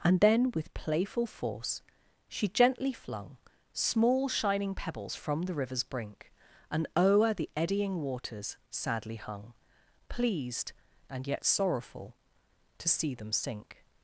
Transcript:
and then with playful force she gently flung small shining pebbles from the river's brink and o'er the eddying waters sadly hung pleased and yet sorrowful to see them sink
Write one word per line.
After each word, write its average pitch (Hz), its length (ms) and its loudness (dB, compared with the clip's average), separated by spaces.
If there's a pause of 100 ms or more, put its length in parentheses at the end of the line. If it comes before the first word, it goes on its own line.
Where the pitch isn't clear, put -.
and 175 180 6
then 226 340 6
with - 200 -2
playful 190 520 0
force - 560 -4 (460)
she - 200 0
gently 254 440 4
flung 110 440 -8 (360)
small 254 560 2
shining 202 460 0
pebbles 120 400 -4
from 156 300 -2
the 185 100 -2
river's 131 300 -2
brink 107 480 -8 (400)
and 160 160 0 (100)
o'er 208 360 6
the - 220 -4
eddying 190 460 0
waters 123 540 -6 (140)
sadly 113 460 -4
hung 107 380 -10 (540)
pleased 170 640 -2 (380)
and 131 180 -6
yet - 180 -2
sorrowful 127 680 -2 (640)
to - 100 -4
see 143 260 0
them 110 180 -8
sink - 520 -6 (200)